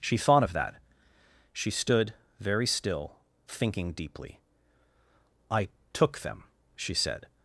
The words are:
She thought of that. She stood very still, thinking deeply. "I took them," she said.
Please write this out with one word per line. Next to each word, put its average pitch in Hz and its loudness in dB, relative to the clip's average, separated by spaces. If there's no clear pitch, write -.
She - 0
thought 143 6
of 90 0
that. 67 -4
She - -4
stood 113 2
very 104 0
still, 78 -4
thinking 95 -2
deeply. - -12
"I 107 0
took - 2
them," - -10
she - -6
said. - -4